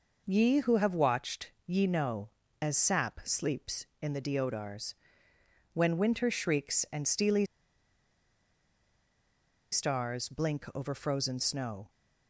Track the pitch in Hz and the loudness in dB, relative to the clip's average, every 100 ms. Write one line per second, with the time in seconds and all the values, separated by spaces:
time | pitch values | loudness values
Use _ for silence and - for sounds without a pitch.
0 | _ _ - 196 233 277 240 226 202 175 | _ _ 0 4 6 4 4 4 2 4
1 | 139 123 - - - _ - 185 196 175 | 2 2 -4 -12 -12 _ -4 0 2 2
2 | 135 107 101 _ _ _ 151 143 - 185 | 0 -4 -8 _ _ _ 0 2 2 2
3 | 120 - - - - 135 - - - _ | 0 -6 -2 0 0 -2 -6 -8 -10 _
4 | 151 143 135 139 131 113 104 104 - - | -6 -4 -2 -2 -2 -4 -8 -8 -10 -12
5 | _ _ _ _ _ _ _ 165 170 170 | _ _ _ _ _ _ _ 0 0 2
6 | 214 233 247 - - 147 - - - 151 | 0 2 0 0 0 0 2 -2 -2 -2
7 | 143 - 208 208 202 _ _ _ _ _ | 0 2 2 2 0 _ _ _ _ _
8 | _ _ _ _ _ _ _ _ _ _ | _ _ _ _ _ _ _ _ _ _
9 | _ _ _ _ _ _ _ - 151 135 | _ _ _ _ _ _ _ -2 0 0
10 | 120 123 - 139 160 147 - - 139 139 | -2 -4 -6 -2 -2 -2 -6 -8 -6 -4
11 | 151 139 131 127 - 139 123 101 104 _ | -2 -2 -2 -2 -2 -2 -6 -8 -14 _
12 | _ _ | _ _